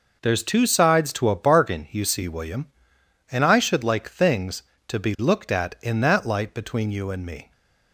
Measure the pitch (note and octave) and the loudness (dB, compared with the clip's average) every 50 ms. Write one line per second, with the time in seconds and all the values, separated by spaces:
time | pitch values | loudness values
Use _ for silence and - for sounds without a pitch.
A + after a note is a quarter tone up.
0 | _ _ _ _ - A#2 A#2 A2+ - - - A3+ B3 A#3 - - F3 D#3+ D#3+ D#3+ | _ _ _ _ 0 0 0 0 0 0 2 2 2 2 4 4 4 6 6 4
1 | D#3 C#3 - - B2+ G#2+ G2+ - - C#3 D#3 E3+ D3 - F#2 D#2 D2+ - - G#2+ | 2 -2 -4 0 0 0 0 2 2 4 4 4 4 2 -4 -8 -8 -8 -6 -4
2 | G2+ - - - F#2 F2 D#2+ E2 D#2+ D#2+ F2+ B2+ D3+ _ _ _ _ _ _ _ | -4 -4 -4 -4 -6 -6 -6 -8 -8 -6 -8 -8 -10 _ _ _ _ _ _ _
3 | _ _ _ _ _ _ - B2 C#3 D#3+ G#3 A#3+ - - F3+ D3 A#2 A2+ A2+ A2 | _ _ _ _ _ _ -2 0 4 4 4 4 2 0 -2 0 0 0 -2 -2
4 | - - _ - F#3 F3+ C3 G2 F#2 F#2+ - - _ _ _ _ _ - - G#2+ | -4 -10 _ 0 2 2 2 0 -2 -6 -8 -12 _ _ _ _ _ -8 -8 -2
5 | F#2 A2+ G2+ - A2 D#3 G#3 G3 - - G#2 F2+ F2 F2 - _ - A#2 A2+ A2 | -2 -2 -2 0 2 0 0 0 0 -2 -2 -2 -2 -4 -8 _ -6 -4 0 2
6 | A#2+ D3+ F#3+ G3+ - A#2 G#2+ G2+ A2 G#2+ _ A#2+ G#2 - - A2+ A2 G#2 G2+ G2+ | 2 2 2 2 0 -2 -2 -2 -4 -4 _ -12 -10 -6 -4 -4 -4 -2 -4 -4
7 | G2 G2 F#2+ F#2 F2+ F2 D#2+ D#2 - _ _ _ _ _ _ _ _ _ | -6 -6 -6 -8 -8 -10 -12 -12 -16 _ _ _ _ _ _ _ _ _